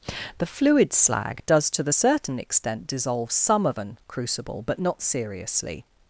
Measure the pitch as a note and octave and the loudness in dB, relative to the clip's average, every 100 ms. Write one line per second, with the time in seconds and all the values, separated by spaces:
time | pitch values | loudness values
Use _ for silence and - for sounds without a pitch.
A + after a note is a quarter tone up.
0 | - - - - E3+ - C#4+ D4 - - | -12 -10 -12 -6 -6 2 4 6 6 4
1 | - A2 G#2 A#2 - D#3 D3 - D3 - | 2 2 -4 -8 4 4 4 -2 0 2
2 | A#3+ D4 - B2+ - - A#2 A2 - C3+ | 4 2 -2 -8 -2 -2 -2 -6 -8 -6
3 | C3 A#2+ A#2 - - G#3+ F3 A#2+ G2+ A2+ | -2 -4 -2 -2 2 2 2 -2 -8 -12
4 | - - B2 - - - A#2 C3 F3+ - | -10 -6 -4 -6 -6 -6 -4 -2 -2 -2
5 | - C3+ A2 F#2+ - - - D#2+ - _ | -4 -4 -4 -8 -6 -4 -4 -10 -14 _